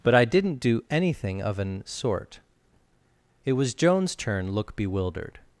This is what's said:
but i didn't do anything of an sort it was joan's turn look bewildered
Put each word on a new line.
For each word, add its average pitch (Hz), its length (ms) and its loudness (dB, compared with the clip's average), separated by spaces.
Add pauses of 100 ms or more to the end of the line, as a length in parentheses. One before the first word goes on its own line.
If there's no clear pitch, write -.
but 120 120 4
i 123 100 8
didn't 175 340 0
do 117 300 2
anything 147 520 -2
of 98 180 -4
an 95 260 -4
sort - 540 -6 (1040)
it 135 80 0
was 131 200 0
joan's 185 420 2
turn 98 360 -2
look 104 240 -4
bewildered 92 640 -4 (200)